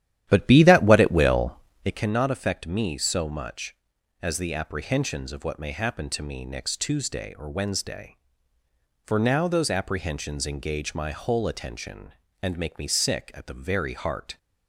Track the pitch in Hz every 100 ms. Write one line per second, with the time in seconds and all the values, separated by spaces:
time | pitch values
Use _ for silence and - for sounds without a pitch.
0 | _ _ _ 98 - 131 160 180 101 107
1 | 101 82 67 62 60 - _ _ 98 -
2 | 110 113 135 127 101 90 82 95 104 69
3 | - 92 78 76 60 - - _ _ _
4 | _ _ 87 80 87 76 78 76 - 131
5 | 139 71 65 71 80 - 76 71 113 -
6 | 71 - 76 65 64 67 - - - 147
7 | 127 - 104 - - 78 101 180 - 98
8 | - _ _ _ _ _ _ _ _ _
9 | - 107 117 139 175 170 147 92 - 95
10 | 85 73 - 73 73 71 78 76 73 78
11 | 76 76 - 117 98 - 64 57 - 50
12 | 50 _ _ _ 95 87 82 - 76 -
13 | - 85 - 69 - 64 67 98 71 62
14 | 82 58 - - _ _